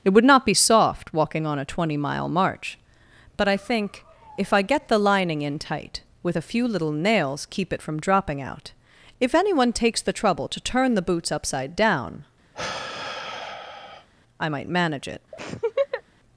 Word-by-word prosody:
It 195 - +4
would 225 +4 +7
not 270 -1 +8
be 205 - +4
soft 220 0 +5
walking 155 0 -1
on 150 -2 -3
a 135 - -6
twenty 160 -2 -3
mile 70 - -3
march, 70 - -1 0.6
but 205 0 +1
I 200 0 +4
think, 200 0 -4 0.3
if 200 - -3
I 205 - +7
get 285 +9 -1
the 225 - +4
lining 195 -7 +2
in 145 +1 -5
tight, 155 0 -8 0.2
with 175 -1 -2
a 170 - -1
few 235 - -2
little 175 -9 -2
nails 150 -4 +1
keep 195 -3 -6
it - - -5
from 155 -1 -7
dropping 185 -4 +1
out, 135 - -12 0.5
if 255 +3 0
anyone 320 - +4
takes 230 -1 +1
the 195 - -2
trouble 175 -10 0
to - - -6
turn 255 -1 +1
the 190 - +1
boots 170 -2 -2
upside 140 0 -4
down, 205 - 0 2.1
I 165 - -2
might 140 -2 -7
manage 170 -6 -1
it." - - -11
185 Hz, 170 wpm, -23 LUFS, 155-220 Hz, 2.1 s, not